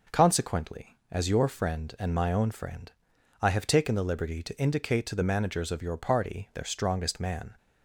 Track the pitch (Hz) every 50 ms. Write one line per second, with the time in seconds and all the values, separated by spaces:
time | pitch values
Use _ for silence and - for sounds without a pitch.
0 | _ - - - 165 175 - - - - - 85 78 - - - - - _ _
1 | _ _ 90 90 87 92 101 113 131 131 - - - 82 80 80 80 76 - -
2 | 101 87 85 85 87 87 90 101 110 110 107 - - 87 85 85 90 - _ _
3 | _ _ _ _ _ _ _ _ - 98 92 107 - - - 156 151 - 113 101
4 | 92 90 87 82 85 80 80 82 82 - - - 139 143 147 151 - - 127 117
5 | 117 - 113 98 92 95 98 101 104 92 - 85 85 - 87 78 87 87 85 78
6 | - - 127 123 - - - 92 98 _ _ - - - - - 104 95 92 92
7 | 87 80 - - 90 92 87 78 71 - - _ _ _ _ _